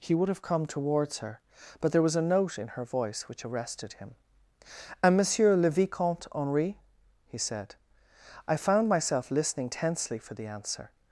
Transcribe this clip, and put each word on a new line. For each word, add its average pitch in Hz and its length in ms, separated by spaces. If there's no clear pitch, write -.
He 170 140
would 180 140
have 190 120
come 160 240
towards 147 540
her, 110 220
but 156 120
there 165 100
was 160 140
a 165 80
note 180 340
in 107 120
her 127 140
voice 117 460
which - 160
arrested 120 480
him. 117 220
"And 180 120
Monsieur 202 400
le 170 140
Vicomte 175 600
Henri?" 147 480
he - 100
said. 107 380
I 156 100
found 214 320
myself 156 400
listening 135 400
tensely 160 540
for - 160
the 110 100
answer. 107 460